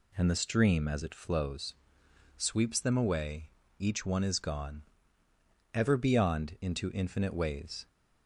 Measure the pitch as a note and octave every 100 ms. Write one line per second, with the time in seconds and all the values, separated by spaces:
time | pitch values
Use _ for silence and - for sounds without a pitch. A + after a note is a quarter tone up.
0 | _ - F2 E2+ - A2+ A2 E2 D2+ D2
1 | D#2+ - - E2 C#2+ C#2 - - _ _
2 | _ _ - - - A2 A2+ - B2+ B2+
3 | A#2 E2 D2+ D2+ D#2 _ _ _ G2+ G#2
4 | F#2 F#2 F#2+ F2+ - D2 C#2+ D2+ - _
5 | _ _ _ _ _ _ _ A2+ A2+ C3+
6 | C3 B2 F#2 D#2 D#2 - F#2 E2 F#2+ F#2+
7 | F2+ - G2 E2 D#2+ C#2+ - - - _
8 | _ _